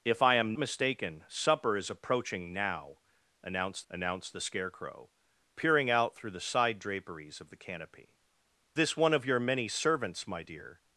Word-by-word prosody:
"If 115 +2 +1
I 125 -1 +9
am 110 -2 +3
mistaken, 130 - -2
supper 155 -9 +2
is 100 - -4
approaching 95 -8 -3
now!" 100 -3 -3 0.4
announced 95 +1 -4
announced 90 0 -5
the - - -10
Scarecrow, - - -6 0.4
peering 150 -5 +4
out 120 0 +4
through 110 - -11
the 90 -2 -11
side 120 -4 +2
draperies 85 -6 -8
of - - -18
the - - -20
Canopy. - - -13 0.6
"This 160 -1 +3
one 160 0 +4
of 145 -5 +3
your 130 -2 +3
many 125 -1 0
servants, 155 - 0
my - - -7
dear?" - - -15
115 Hz, 160 wpm, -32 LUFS, 95-130 Hz, 0.6 s, I